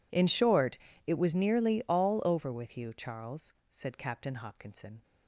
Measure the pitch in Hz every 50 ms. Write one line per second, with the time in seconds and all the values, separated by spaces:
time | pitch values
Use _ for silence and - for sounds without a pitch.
0 | _ _ - 175 180 170 - - 240 240 208 156 131 123 - - - - - -
1 | _ - 170 143 175 175 151 185 190 208 226 240 226 226 220 214 - - 170 180
2 | 185 196 214 220 - 175 170 165 - 135 120 117 120 117 - 123 120 113 110 -
3 | - 127 117 113 113 117 123 113 - - - _ _ _ - - - 135 123 -
4 | - 135 120 - - 139 131 120 117 107 - _ - 107 101 - - 101 110 113
5 | _ _ _ _ _